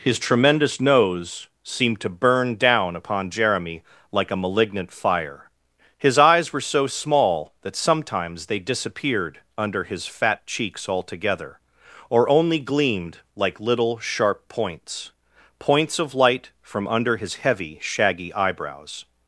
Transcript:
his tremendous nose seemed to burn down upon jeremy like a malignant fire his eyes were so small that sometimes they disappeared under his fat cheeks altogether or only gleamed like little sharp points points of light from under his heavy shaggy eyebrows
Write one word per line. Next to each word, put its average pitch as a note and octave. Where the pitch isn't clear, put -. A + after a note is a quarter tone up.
his B2
tremendous C#3
nose G2+
seemed A#2
to -
burn B2
down G#2
upon F#2+
jeremy F2+
like G2
a G2
malignant F#2+
fire E2
his C3+
eyes D#3+
were C#3
so C#3
small A2+
that -
sometimes F2+
they G#2+
disappeared G2+
under G#2
his F2
fat -
cheeks -
altogether F#2
or A#2+
only E3
gleamed B2+
like G2
little A#2
sharp -
points -
points D3+
of D3
light B2+
from G2+
under A#2
his G#2
heavy F#2
shaggy F2+
eyebrows D2+